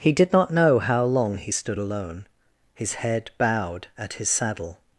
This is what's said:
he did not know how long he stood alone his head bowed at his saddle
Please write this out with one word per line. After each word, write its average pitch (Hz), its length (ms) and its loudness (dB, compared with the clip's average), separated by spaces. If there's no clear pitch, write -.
he 156 100 4
did 180 220 4
not 185 220 2
know 160 260 6
how 120 240 0
long 123 360 0
he 101 120 -10
stood 101 300 -4
alone 98 500 -8
his - 220 -6
head 113 420 -4
bowed 104 500 -2
at 104 180 -10
his 107 140 -6
saddle 104 520 -4